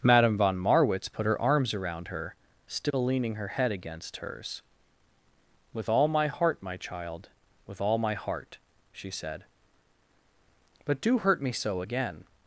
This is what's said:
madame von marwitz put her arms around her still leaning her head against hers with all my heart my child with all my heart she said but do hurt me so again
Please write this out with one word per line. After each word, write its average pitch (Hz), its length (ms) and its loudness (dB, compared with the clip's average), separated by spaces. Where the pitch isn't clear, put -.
madame 120 320 8
von 98 220 4
marwitz 104 500 2
put 104 200 -4
her 107 120 2
arms 131 360 2
around 87 320 -6
her 85 280 -8
still 135 400 -2
leaning 123 300 -2
her 104 140 -6
head 127 220 0
against 82 460 -8
hers - 460 -10
with 110 180 -2
all 131 180 4
my 151 200 0
heart 160 340 -2
my 92 160 -8
child 87 500 -10
with 101 160 -8
all 107 160 2
my 110 160 0
heart - 440 -6
she - 160 -10
said 78 340 -8
but 139 160 0
do 247 160 4
hurt 190 240 2
me 131 100 0
so 95 300 0
again 107 460 -4